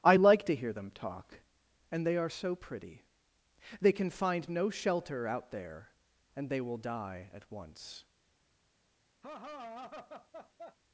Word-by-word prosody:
I 180 Hz, +2 st, +11 dB
like 205 Hz, +2 st, +9 dB
to 165 Hz, -, +2 dB
hear 120 Hz, -5 st, -5 dB
them 100 Hz, -2 st, -10 dB
talk, -, -, -11 dB, 0.5 s
and 165 Hz, 0 st, -3 dB
they 170 Hz, +1 st, +3 dB
are 165 Hz, -1 st, 0 dB
so 180 Hz, +2 st, -4 dB
pretty; 180 Hz, -, -13 dB, 0.8 s
they 200 Hz, -1 st, +8 dB
can 195 Hz, -2 st, -2 dB
find 180 Hz, -2 st, -1 dB
no 170 Hz, +4 st, 0 dB
shelter 175 Hz, -, -2 dB
out 120 Hz, +2 st, -5 dB
there, 80 Hz, -3 st, -12 dB, 0.4 s
and 140 Hz, 0 st, -7 dB
they 135 Hz, -2 st, -1 dB
will 120 Hz, -1 st, -5 dB
die 100 Hz, -5 st, -8 dB
at 100 Hz, -, -19 dB
once. 90 Hz, -7 st, -14 dB
160 Hz, 130 wpm, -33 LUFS, 110-180 Hz, 0.8 s, I